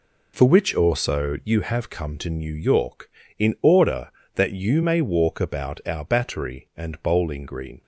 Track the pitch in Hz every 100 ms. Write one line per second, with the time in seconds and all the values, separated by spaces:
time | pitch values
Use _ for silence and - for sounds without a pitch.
0 | _ _ _ - 127 170 - - 85 78
1 | - 73 73 73 107 110 - 120 - -
2 | 76 73 87 80 78 78 85 85 62 _
3 | - _ - _ 107 - 147 185 127 65
4 | - _ _ - 95 95 98 151 165 170
5 | 127 85 82 - 90 73 69 73 - 80
6 | 78 120 120 - 65 65 _ - 82 78
7 | 82 87 85 71 69 65 64 -